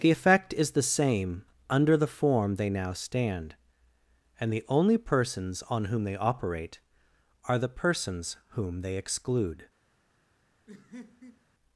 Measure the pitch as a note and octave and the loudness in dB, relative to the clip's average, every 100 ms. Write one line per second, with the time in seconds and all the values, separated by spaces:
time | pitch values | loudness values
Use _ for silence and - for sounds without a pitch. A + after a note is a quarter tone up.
0 | D#3+ - F#3 F#3+ - - D3+ D3+ B2+ - | 4 4 6 4 4 -2 2 2 0 2
1 | C#3 G#2+ F#2 F2 - _ - C3+ D3+ D#3 | 2 2 -2 -6 -12 _ -2 2 4 4
2 | D3+ - D3 B2 G2+ G2 G#2 G2 F#2 F#2 | 2 0 2 2 2 0 0 -2 -4 -6
3 | - B2+ A#2 F2+ D#2 - _ _ _ _ | -4 -2 -2 -4 -8 -16 _ _ _ _
4 | _ _ _ _ A2+ A2 - C#3 G3 A3+ | _ _ _ _ -4 -4 0 2 4 2
5 | - C3+ B2 - F#2 F2+ - A#2 G2+ A#2 | 2 0 0 -4 -6 -8 -4 -4 -2 -2
6 | G2+ G2 A2 B2+ F2+ E2+ E2 - _ _ | -2 -2 -2 -2 -4 -6 -8 -14 _ _
7 | _ _ _ _ - B2 B2+ - F3 E3 | _ _ _ _ -2 -2 -2 -2 -2 -2
8 | - F2 E2 - _ - F#2 F2+ F#2+ F#2+ | -4 -6 -8 -14 _ -6 -6 -6 -6 -6
9 | - - - B2 F#2+ D#2 - _ _ _ | -6 -8 -2 -2 -2 -6 -18 _ _ _
10 | _ _ _ _ _ _ - G3 _ B3 | _ _ _ _ _ _ -20 -20 _ -20
11 | A3+ _ B3+ A3+ _ _ _ | -20 _ -20 _ _ _ _